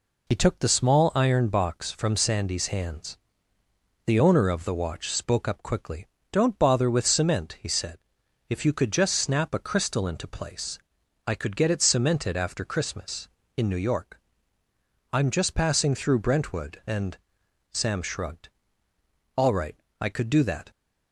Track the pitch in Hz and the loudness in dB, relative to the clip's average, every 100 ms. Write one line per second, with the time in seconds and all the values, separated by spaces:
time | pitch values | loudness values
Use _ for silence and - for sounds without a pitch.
0 | _ _ _ 117 175 - 120 - 123 143 | _ _ _ 2 2 2 0 2 4 4
1 | 160 135 131 127 117 101 90 - - - | 4 2 2 2 2 0 0 -4 -12 -4
2 | 110 110 - 107 98 90 - 98 87 80 | -2 0 0 0 -2 -4 -4 -4 -6 -8
3 | - - _ _ _ _ _ _ _ _ | -14 -18 _ _ _ _ _ _ _ _
4 | - 110 160 170 92 85 98 87 85 82 | 0 4 6 6 4 0 -4 -4 -4 -6
5 | - - - 120 - 101 - 117 - 82 | -6 -6 0 -2 0 -8 -4 -6 -6 -12
6 | - _ _ 190 247 - 143 131 123 120 | -12 _ _ 2 2 4 4 4 4 2
7 | - - 160 131 82 - - - 87 82 | 2 2 2 0 -4 -12 -6 -6 -6 -14
8 | _ _ _ _ _ 120 151 147 120 127 | _ _ _ _ _ -2 -2 0 0 2
9 | 190 - - 135 160 - - 196 - 113 | 0 0 0 -2 -2 -6 -2 -4 -2 -2
10 | 92 80 - - - - - - _ _ | -2 -6 -12 -12 -14 -12 -12 -14 _ _
11 | _ _ - 110 - 98 156 165 - 127 | _ _ -6 -4 -4 0 0 2 2 4
12 | 127 160 101 87 90 - - - - 95 | 2 2 -2 -2 -4 -6 -4 -4 -4 -8
13 | - - - _ _ - 110 90 104 98 | -12 -14 -14 _ _ -4 -2 0 -2 -4
14 | - - _ _ _ _ _ _ _ _ | -6 -20 _ _ _ _ _ _ _ _
15 | _ 123 139 180 185 - 160 143 147 131 | _ 0 0 0 -2 0 0 2 0 0
16 | - 127 110 147 147 87 76 - - 107 | 2 2 2 0 0 -6 -8 -12 -6 -4
17 | 98 - _ _ _ _ _ - 113 98 | -4 -8 _ _ _ _ _ -4 -2 -2
18 | - - 82 78 - _ _ _ _ _ | -6 -6 -8 -10 -20 _ _ _ _ _
19 | _ _ _ - 131 95 78 - _ _ | _ _ _ 0 2 2 -4 -10 _ _
20 | 107 - 113 147 117 80 - _ _ _ | -4 -2 2 2 2 -2 -10 _ _ _
21 | _ | _